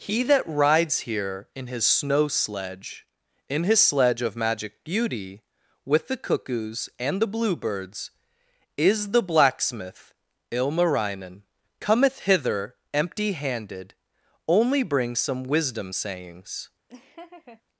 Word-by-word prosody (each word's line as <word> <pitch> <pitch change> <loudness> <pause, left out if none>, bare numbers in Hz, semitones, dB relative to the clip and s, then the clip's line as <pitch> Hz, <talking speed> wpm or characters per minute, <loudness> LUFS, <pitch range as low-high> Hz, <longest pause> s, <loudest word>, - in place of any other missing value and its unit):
"He 220 +5 0
that 280 +1 +3
rides 155 +1 +3
here 100 -4 -5
in 130 -2 -9
his 120 -3 -1
snow 145 +4 +4
sledge 95 -9 -4 0.4
In 150 +5 -1
his 220 +2 +5
sledge 125 - +5
of 115 -4 -2
magic 110 -2 -3
beauty, 120 - -4 0.4
With 150 +3 +1
the 265 - -3
cuckoos 115 - -3
and 145 - -2
the 225 - +3
bluebirds, 105 - -4 0.7
Is 200 +6 +2
the 240 - +5
blacksmith, 130 - +1 0.3
Ilmarinen, 110 - -1 0.4
Cometh 255 +5 +2
hither 125 - +1 0.2
empty 200 +7 -1
handed, 115 - -6 0.5
Only 235 - +4
brings 125 - -1
some 130 -3 -1
wisdom 130 -9 -2
sayings. 90 -1 -7
135 Hz, 110 wpm, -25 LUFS, 105-175 Hz, 0.7 s, his